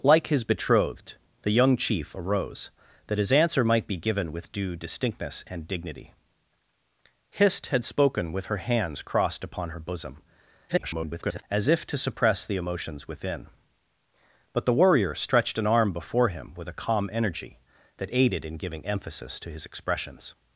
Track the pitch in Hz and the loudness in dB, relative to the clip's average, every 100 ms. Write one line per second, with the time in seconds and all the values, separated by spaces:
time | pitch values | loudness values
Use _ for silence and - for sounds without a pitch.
0 | - 160 - 147 113 107 - 113 82 60 | 8 6 6 0 2 -2 4 4 4 -4
1 | - - _ _ 104 107 135 127 - 98 | -16 -20 _ _ 0 4 4 4 2 0
2 | - - 87 101 76 - - _ _ _ | -2 -8 -2 -2 -2 -8 -10 _ _ _
3 | - 101 98 139 170 - 113 113 - 90 | -4 -2 4 4 4 2 2 2 0 -4
4 | 107 101 82 82 - 101 95 85 - - | -2 -2 -2 -6 -8 -6 -4 -4 -6 -2
5 | 123 - 76 - - 90 80 92 82 69 | -2 -4 -6 -6 -6 -10 -6 -6 -6 -10
6 | 53 _ _ _ _ _ _ _ _ _ | -16 _ _ _ _ _ _ _ _ _
7 | _ _ _ - 202 - - 135 123 - | _ _ _ 4 4 4 0 0 0 2
8 | 143 113 85 92 - 101 98 120 87 73 | 2 2 -2 -4 -2 -4 0 0 0 -6
9 | - 110 92 - - - 85 85 80 90 | -2 0 0 -2 -8 -6 -6 -8 -6 -6
10 | 76 67 _ _ _ _ _ 180 - 80 | -8 -12 _ _ _ _ _ -2 -2 -4
11 | 80 82 101 87 _ 104 107 165 - 143 | -4 -4 -4 -4 _ 0 2 0 0 -4
12 | - - 117 101 - 95 87 87 - 73 | -4 2 2 2 0 -2 -2 -4 -6 -10
13 | - 76 92 80 58 _ _ _ _ _ | -10 -8 -6 -6 -10 _ _ _ _ _
14 | _ _ _ _ _ 120 117 120 185 147 | _ _ _ _ _ -2 2 6 6 6
15 | 90 73 - 123 - - 107 117 107 85 | 2 -2 2 2 2 0 2 4 4 0
16 | - 123 120 82 58 87 85 - - 110 | -2 2 2 0 -10 -10 -10 -6 -2 0
17 | 98 110 110 - - - _ _ _ _ | 0 0 -2 -2 -12 -18 _ _ _ _
18 | 95 120 131 92 76 80 92 80 87 104 | -2 2 2 2 -4 -6 -6 -6 -4 -4
19 | - - 60 - 87 80 - - - 87 | -4 -8 -8 -10 -10 -10 -10 -8 -4 -4
20 | 69 67 - - _ | -4 -10 -16 -16 _